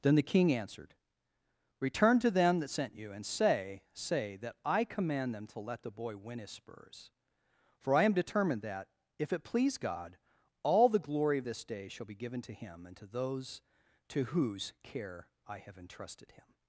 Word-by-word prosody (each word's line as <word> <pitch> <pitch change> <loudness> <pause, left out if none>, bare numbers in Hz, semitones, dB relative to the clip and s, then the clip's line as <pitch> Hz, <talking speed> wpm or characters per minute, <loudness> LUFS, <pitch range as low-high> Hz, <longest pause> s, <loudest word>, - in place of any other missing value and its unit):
Then 140 +1 +6
the 150 - +6
king 180 +3 +5
answered: 115 -7 -5 0.8
"Return 215 - +6
to 240 0 +4
them 175 -2 +5
that 145 -4 -4
sent 135 -8 -4
you 105 -1 -12
and 100 +1 -11
say 95 - +1
say 100 -2 -3
that 115 +2 -10
I 220 - +3
command 145 - -2
them 105 0 -10
to 110 - -12
let 115 +3 -8
the - - -8
boy 110 0 -8
win 115 +4 -11
his 105 - -13
spurs, - - -17 0.7
for 135 +1 +2
I 150 - +7
am 215 0 +6
determined 180 - +1
that, 95 -3 -8 0.3
if 150 - -3
it 175 -4 -2
please 265 +3 +1
God, - - -6 0.5
all 245 +2 +7
the 215 -2 +3
glory 150 -2 +1
of 130 - -4
this 115 -1 -7
day 100 -1 -9
shall 120 - -11
be 105 - -13
given 120 +3 -7
to 115 - -13
him 85 -3 -14
and 90 +1 -18
to 105 - -17
those 130 +4 -6 0.5
to 135 - -1
whose 120 - -1
care 90 -4 -10 0.2
I - - -10
have 100 -2 -19
entrusted 90 0 -14
him." - - -29
125 Hz, 195 wpm, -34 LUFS, 105-165 Hz, 0.8 s, I